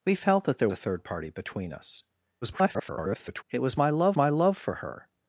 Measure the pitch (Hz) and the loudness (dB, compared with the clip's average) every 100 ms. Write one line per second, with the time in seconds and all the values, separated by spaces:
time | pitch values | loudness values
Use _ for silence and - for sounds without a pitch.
0 | - 196 - 196 170 131 110 92 107 90 | 2 2 4 4 2 2 2 2 -4 -4
1 | - 87 80 - - 107 90 69 - - | -4 -8 -8 -8 -8 -6 -8 -8 -2 -2
2 | _ _ _ _ 120 - 190 - - 78 | _ _ _ _ -8 0 0 0 -6 -6
3 | 80 95 - - - 123 131 147 147 151 | -4 -4 -8 -14 -6 -2 -2 2 2 4
4 | 185 180 143 151 180 190 - - - - | 2 4 2 4 2 0 -6 -6 -10 -12
5 | - _ | -18 _